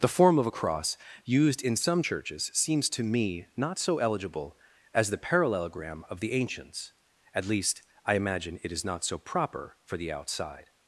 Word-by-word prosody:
The 125 - +6
form 175 +5 +8
of 125 - +2
a - - 0
cross 80 -7 -1 0.3
used 135 +2 +4
in 120 -3 +1
some 170 +8 +3
churches - - -3
seems 155 -3 +3
to 120 - -1
me 110 -6 -1
not 155 +9 -2
so 175 -4 +2
eligible 105 - -3 0.3
as 110 -2 +4
the - - -1
parallelogram 85 - 0
of 90 - -9
the 110 - -3
ancients; 130 -2 -3 0.4
at 95 - -2
least, 105 -4 +2 0.2
I 105 - +4
imagine 95 -4 -1
it 85 - -5
is 85 0 -3
not 90 -3 -3
so - - 0
proper - - -4
for - - -6
the 85 -2 -5
outside. 70 - -6
110 Hz, 180 wpm, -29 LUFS, 90-135 Hz, 0.4 s, form